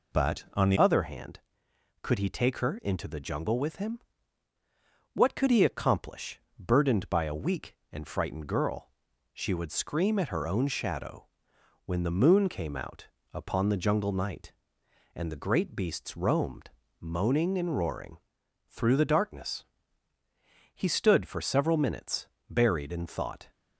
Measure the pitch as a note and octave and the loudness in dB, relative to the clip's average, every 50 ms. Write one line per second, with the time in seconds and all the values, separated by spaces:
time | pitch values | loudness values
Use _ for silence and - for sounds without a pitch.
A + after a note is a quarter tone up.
0 | _ _ _ D2+ C#2+ D2 - - - - - G2+ F#2+ G2 F#2+ - F3 G3+ F3 G#2+ | _ _ _ 2 2 2 0 -2 -8 -6 0 2 4 4 6 6 6 4 4 2
1 | E2+ - - B1+ - - - - _ _ _ _ _ _ _ _ _ _ _ _ | 0 -2 -8 -10 -10 -12 -14 -18 _ _ _ _ _ _ _ _ _ _ _ _
2 | - - B2 G2+ G2+ F#2+ - - A#2+ C3 B2 - B2+ B2+ F#3 A#3+ - G2+ F#2+ F2 | -2 -2 0 0 0 -4 -2 0 -2 -2 0 0 -4 -4 -4 -4 -2 -2 -2 -2
3 | - D#2+ D#2 D2+ C#2 - D#2 D2+ D#2+ F#2 A#2 B2 C#3 D#3+ - - G3 A3 A#3 A#3 | -4 -6 -8 -8 -6 -6 -6 -4 -2 -2 -2 0 -2 -4 -4 -6 -6 -6 -6 -10
4 | _ _ _ _ _ _ _ _ _ _ _ _ _ _ _ _ _ _ _ _ | _ _ _ _ _ _ _ _ _ _ _ _ _ _ _ _ _ _ _ _
5 | _ _ _ - A3+ C4 - - C4+ C4 B3 A3+ F3+ C3 _ - - C3+ G#2+ - | _ _ _ 2 2 2 4 0 2 4 6 6 6 4 _ 0 2 2 2 2
6 | - - - - - - - _ _ _ _ - F#2 - A#2 C#3 D3 C#3 A#2 G2 | 0 -10 -12 -12 -12 -14 -14 _ _ _ _ -16 0 2 4 4 4 4 2 2
7 | - - F#2+ E2+ D#2+ D2+ D2+ D#2+ F#2 E3 F#3+ - - - _ _ _ _ - D#2 | 2 0 0 0 0 0 -4 -4 -2 -4 -4 -4 -6 -16 _ _ _ _ -10 -10
8 | D2+ - - F#2 E2+ - - D#2 D2+ C#2 F#2+ B2 D3+ C3 - - - _ _ _ | -10 -4 -2 -2 -2 -2 -2 -8 -6 -2 -2 0 0 -2 -4 -6 -12 _ _ _
9 | _ _ _ _ _ _ _ - - - F#2 E2 E2+ D#2 - - - - - D#3 | _ _ _ _ _ _ _ -6 -2 -2 0 0 -2 -4 -4 -6 -6 -4 -2 0
10 | F3+ G#3+ G#3+ G#3 E3+ A#2+ G2 D#2+ C#2+ D#2+ F2+ A2 C3+ C#3+ - - - G2 D#2+ C#2 | 0 2 2 0 -2 -2 -2 -2 -2 0 0 0 0 0 -2 -4 -4 -4 -4 -4
11 | - - - - - _ _ _ _ _ _ _ _ _ _ _ _ - F2+ F2+ | -6 -10 -12 -14 -20 _ _ _ _ _ _ _ _ _ _ _ _ -4 -2 0
12 | F2 E2+ E2+ F#2 A#2+ D#3 F#3 G#3 G3+ F3+ - - E2 D2+ C#2+ C2 - - - - | 0 0 2 4 6 6 6 6 4 0 -4 -6 -6 -6 -4 -6 -8 -8 -12 -16
13 | - _ _ _ _ _ - F2 - - - F#2+ F#2+ G#2 G#2 F#2 F2 G#2+ G#2 G#2+ | -20 _ _ _ _ _ -12 -10 -6 -2 -2 0 2 0 0 0 0 0 0 0
14 | G2+ G2+ F#2+ F#2+ F#2+ G2+ F2+ - - - _ _ _ _ _ _ _ _ _ _ | 0 -2 -2 -2 -4 -4 -6 -10 -16 -20 _ _ _ _ _ _ _ _ _ _
15 | _ _ _ - E2+ D#2+ D#2 C#2+ D#2 F#2 A2 D3+ G3+ - B2 G#2+ F#2+ E2+ D2+ - | _ _ _ -6 -6 -6 -6 -6 -2 0 0 0 0 -2 -4 -4 -4 -4 -4 -8
16 | _ - - F2 F2 G#2 C#3+ E3 A#2+ C#2 B1 A1 - - _ _ _ _ _ _ | _ -12 -8 -2 0 0 2 2 -2 -4 -6 -12 -18 -20 _ _ _ _ _ _
17 | - D#2+ E2 E2+ F#2+ A#2 C3+ D3+ E3 F3+ G3 F#3 F3 F3 D3+ G#2 E2+ D#2 B1+ G#1 | -8 -4 -2 0 2 2 2 2 0 0 0 -2 -2 -2 0 0 0 -2 -2 -6
18 | G1+ G1+ G1+ - _ _ _ _ _ _ _ _ _ _ _ - A#2 A#2 C3 C#3 | -10 -14 -16 -20 _ _ _ _ _ _ _ _ _ _ _ 0 2 4 4 4
19 | D#3 C3 D3+ E3+ G#3 - - C#2 - - - - - _ _ _ _ _ _ _ | 4 4 2 2 2 -2 -8 -12 -10 -10 -10 -12 -14 _ _ _ _ _ _ _
20 | _ _ _ _ _ _ _ _ _ _ _ _ _ _ _ - - F3 - - | _ _ _ _ _ _ _ _ _ _ _ _ _ _ _ -4 -4 -2 -2 2
21 | - G#3+ G3+ C3 F#2 - - E2+ - - - C3+ C#3 D#3+ E3 D#3 D3 A2 D2 G#1 | 6 6 6 6 4 0 -6 -6 -4 2 0 2 2 4 2 2 2 0 -2 -4
22 | - - - - - _ _ _ _ _ F2 A#2+ A#2+ A2 F2+ D2+ C#2+ D2 E2+ E2+ | -6 -8 -8 -8 -8 _ _ _ _ _ 0 2 4 4 2 0 -2 -4 -4 -4
23 | E2+ - - - C#2 A1+ G#1+ - - - _ _ _ _ _ | -4 -4 -4 -4 -4 -4 -6 -10 -18 -20 _ _ _ _ _